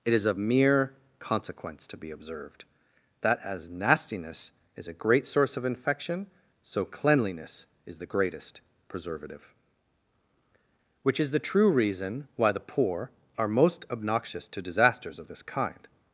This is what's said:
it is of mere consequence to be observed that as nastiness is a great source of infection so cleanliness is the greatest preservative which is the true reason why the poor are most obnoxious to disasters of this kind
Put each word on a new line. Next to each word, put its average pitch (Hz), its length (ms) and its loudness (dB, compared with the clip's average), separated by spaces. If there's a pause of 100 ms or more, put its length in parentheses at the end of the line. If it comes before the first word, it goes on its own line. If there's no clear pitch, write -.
it 117 100 2
is 104 120 2
of 98 140 0
mere 135 580 2 (240)
consequence - 680 -6
to - 80 -12
be 78 160 -12
observed 76 520 -12 (580)
that 113 200 2
as 92 260 -8
nastiness 90 840 -2 (240)
is 85 100 -12
a 85 60 -12
great 117 340 2
source 143 300 0
of 123 80 -6
infection 147 640 -4 (340)
so - 220 -4
cleanliness 101 840 0 (200)
is 82 120 -14
the 85 80 -10
greatest 87 580 -2 (280)
preservative 76 680 -10 (1500)
which 135 160 2
is 147 120 0
the 147 80 0
true 202 320 4
reason 107 640 0
why 110 160 6
the 98 80 -2
poor 104 520 -2 (260)
are 110 100 0
most 135 420 4
obnoxious 110 600 -4
to - 120 -8
disasters 90 580 2
of 78 100 -16
this 78 140 -14
kind - 440 -6 (280)